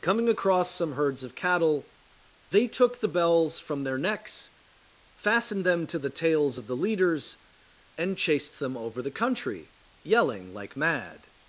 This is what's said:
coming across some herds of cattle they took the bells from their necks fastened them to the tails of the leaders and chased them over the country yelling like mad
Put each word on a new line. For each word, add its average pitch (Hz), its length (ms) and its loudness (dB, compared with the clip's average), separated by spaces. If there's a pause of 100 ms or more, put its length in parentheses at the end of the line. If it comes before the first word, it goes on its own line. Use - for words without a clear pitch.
coming 226 260 2
across 190 420 2
some 160 240 0
herds 135 300 -2
of 123 120 -12
cattle 165 540 0 (600)
they 220 180 4
took 247 320 2
the 214 80 0
bells 165 520 2
from 143 240 -4
their 131 140 -2
necks - 540 -4 (640)
fastened 208 500 0
them 175 220 2
to 170 120 -2
the 139 100 -2
tails 151 480 2
of 120 100 -8
the 123 100 -4
leaders 180 600 0 (640)
and 180 180 -2
chased - 440 0
them 131 160 -4
over 117 260 -6
the 135 80 -4
country 135 600 -4 (300)
yelling 131 500 0
like 101 240 -12
mad 131 520 -4 (200)